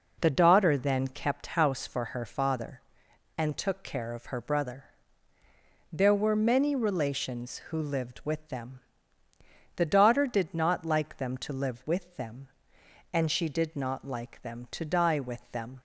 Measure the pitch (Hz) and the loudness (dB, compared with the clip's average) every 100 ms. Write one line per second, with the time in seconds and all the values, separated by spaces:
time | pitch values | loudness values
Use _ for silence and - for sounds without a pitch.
0 | _ - 165 139 170 190 196 143 139 131 | _ 0 0 4 6 8 6 2 0 0
1 | 131 - 147 - - - 151 131 - 127 | -2 -2 -4 -4 -4 2 2 0 -6 -6
2 | 117 123 120 - 139 127 117 131 _ _ | -4 -6 -6 -2 0 0 -4 -12 _ _
3 | _ _ _ - 151 - - 185 - 135 | _ _ _ -2 -2 0 -4 -4 -6 -6
4 | 117 120 - 123 - 147 131 127 - _ | -4 -8 -6 -8 -2 -2 -2 -8 -18 _
5 | _ _ _ _ _ _ _ _ _ 156 | _ _ _ _ _ _ _ _ _ 2
6 | 202 202 214 214 220 254 294 277 220 185 | 4 4 2 2 4 4 2 2 0 2
7 | 143 139 - 120 123 - - 160 147 139 | 0 0 -4 -6 -8 -12 -6 -4 -2 -2
8 | 123 - 147 156 - 127 117 131 _ _ | -4 -8 -4 -4 -4 -8 -8 -14 _ _
9 | _ _ _ _ - - - - 165 196 | _ _ _ _ -20 -20 -18 -2 2 6
10 | 208 247 285 208 170 165 160 185 165 156 | 6 6 2 2 0 0 0 0 0 0
11 | 151 - 127 131 - 135 135 120 - 180 | 0 -6 -6 -4 -6 -4 -4 -4 -4 -4
12 | - - 113 123 139 _ _ _ - - | -4 -10 -10 -10 -16 _ _ _ -20 -20
13 | _ 165 160 - 165 151 165 - 131 135 | _ -2 0 0 -2 0 -2 -2 -4 -4
14 | 139 123 120 - 120 117 123 - 156 175 | -6 -8 -8 -12 -12 -10 -12 -10 -2 2
15 | 170 151 127 120 - 120 117 131 | 2 0 -2 -8 -8 -8 -8 -12